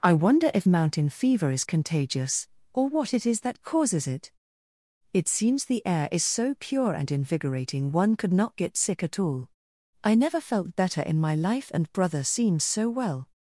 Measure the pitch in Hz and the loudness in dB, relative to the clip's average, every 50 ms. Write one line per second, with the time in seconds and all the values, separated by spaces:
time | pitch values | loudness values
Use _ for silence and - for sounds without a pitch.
0 | - 180 170 151 160 202 269 330 330 302 - 202 - 190 180 170 160 156 - 160 | 6 6 4 6 6 6 4 4 4 2 0 2 4 4 4 4 2 2 2 0
1 | 147 147 - - - 254 262 208 165 139 131 131 - - - 160 147 - 165 151 | -2 -2 -2 0 2 2 2 2 2 0 -2 -2 -4 -2 -2 -2 0 0 -2 -2
2 | 139 123 - 135 131 135 - - - _ - - - _ - 254 262 277 302 311 | -2 -2 -2 -4 -2 -2 -4 -6 -6 _ -20 -20 -20 _ -2 -2 -2 0 0 -2
3 | 269 - - 226 - 233 233 214 - 247 - - _ - - 320 311 233 185 156 | 0 0 -2 0 0 0 -2 -2 -4 -8 -8 -8 _ -2 0 2 2 2 0 -2
4 | - 135 127 147 - - _ _ _ _ _ _ _ _ _ _ _ _ _ _ | -2 -4 -6 -6 -8 -16 _ _ _ _ _ _ _ _ _ _ _ _ _ _
5 | _ _ - 185 165 - - - 214 233 262 277 - - 254 220 - 190 175 160 | _ _ -2 -2 0 0 -2 0 0 0 0 0 -2 -2 -4 -2 0 -2 0 0
6 | 143 - - 170 - - - - 233 269 277 _ - - 269 269 254 214 156 - | 0 -2 -2 -2 -2 -2 -2 -2 -2 -2 -4 _ -6 -4 -2 0 0 0 0 -2
7 | 139 135 147 139 139 - 170 156 151 139 131 131 131 - - 135 139 139 147 170 | -2 -2 -2 -2 0 -2 -2 -2 -2 -2 -4 -4 -4 -4 -4 -4 -4 0 2 2
8 | 190 214 220 - - 185 180 185 214 - _ - 180 - _ - - - 180 - | 2 2 2 0 0 0 2 2 2 0 _ -6 -6 -4 _ -2 -2 -2 -2 -2
9 | 175 160 - - 196 160 135 127 127 _ _ _ _ _ _ _ _ _ _ _ | -4 -6 -2 -2 -2 -2 -2 -4 -8 _ _ _ _ _ _ _ _ _ _ _
10 | - 214 220 226 269 330 339 330 - - 240 202 170 165 - - 185 180 - 151 | 0 4 4 4 4 2 0 -4 -4 -2 -2 -2 -2 -2 -2 0 0 0 0 -4
11 | - - 156 156 160 156 151 156 165 190 233 269 269 - - - 160 - - 196 | -2 0 0 0 2 2 0 0 0 0 -2 -2 -4 -4 -2 -2 -2 -2 0 -2
12 | 185 175 160 143 135 - - - 240 214 170 156 - - - 214 220 233 233 262 | 0 0 0 -2 -2 -2 -2 0 2 2 2 0 0 -2 -2 -2 -2 -2 -2 -4
13 | 254 196 139 131 131 _ _ _ _ | -4 -4 -4 -6 -8 _ _ _ _